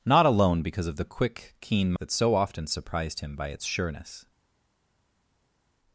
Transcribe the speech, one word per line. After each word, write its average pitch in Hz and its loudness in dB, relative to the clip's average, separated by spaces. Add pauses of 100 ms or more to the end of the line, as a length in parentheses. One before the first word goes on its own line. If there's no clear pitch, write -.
Not 151 6
alone 98 4
because 82 -4
of 82 -4
the - -4
quick, - -4
keen 95 2
that - -10
so 117 2
often 95 -2
surprised 80 -6
him 71 -10
by 73 -6
its 73 -10
sureness. 85 -8 (1700)